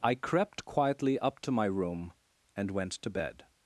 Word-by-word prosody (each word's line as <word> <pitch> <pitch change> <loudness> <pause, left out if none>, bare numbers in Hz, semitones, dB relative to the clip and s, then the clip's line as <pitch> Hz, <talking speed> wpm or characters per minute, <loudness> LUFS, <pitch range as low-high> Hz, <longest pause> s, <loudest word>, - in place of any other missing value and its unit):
I 120 +1 +5
crept 175 +10 +1
quietly 140 -1 +3
up 135 - 0
to 140 - -3
my 110 -4 +4
room 85 -3 -2 0.4
and 100 -1 -2
went 95 -2 -2
to - - -5
bed. - - -4
115 Hz, 180 wpm, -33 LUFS, 95-140 Hz, 0.4 s, I